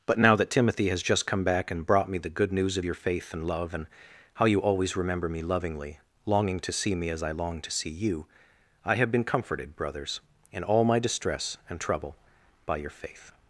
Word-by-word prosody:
But 115 - +2
now 115 -1 +9
that 105 - +2
Timothy 110 -6 +3
has 90 -1 -1
just - - +3
come 95 -2 0
back 90 0 +1
and 85 -3 -5
brought 100 +1 +4
me 95 - -2
the 85 - -7
good 95 +5 0
news 95 0 +1
of 90 - -2
your 85 -1 -2
faith 90 0 -3
and 80 -1 -6
love 85 0 -3
and 80 -2 -7 0.5
how 115 - +3
you 105 -3 +6
always 95 -2 +1
remember 90 -1 -1
me 80 0 -6
lovingly, 80 -4 -4 0.3
longing 100 -3 +2
to - - -5
see 100 -3 +1
me 85 -1 -3
as 80 0 -4
I 80 0 -2
long 85 0 -5
to - - -9
see 80 - -1
you, 80 -3 -3 0.6
I - - +3
have 120 -1 +3
been 120 -1 +2
comforted, 75 - -3
brothers, 70 -2 -5 0.3
in - - -6
all 110 +2 +5
my 115 0 +5
distress 120 -1 -1
and - - -9
trouble - - -3 0.5
by 85 - -1
your 75 -1 -8
faith. - - -15
90 Hz, 220 wpm, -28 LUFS, 80-105 Hz, 0.6 s, now